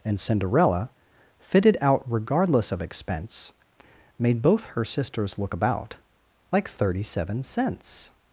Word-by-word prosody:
And 105 Hz, -2 st, -2 dB
Cinderella, 95 Hz, -2 st, +2 dB, 0.5 s
fitted 205 Hz, +3 st, +5 dB
out 135 Hz, -1 st, +3 dB
Regardless 125 Hz, -, +1 dB
of -, -, -4 dB
expense, -, -, -4 dB, 0.7 s
Made 120 Hz, -1 st, +1 dB
both 205 Hz, -, +4 dB
her 115 Hz, -, -4 dB
sisters 110 Hz, -7 st, -2 dB
look 100 Hz, -1 st, -4 dB
about -, -, -2 dB, 0.6 s
Like -, -, +1 dB
thirty 95 Hz, 0 st, -2 dB
seven 110 Hz, +3 st, -2 dB
cents! 245 Hz, -, -1 dB
115 Hz, 120 wpm, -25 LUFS, 105-145 Hz, 0.7 s, fitted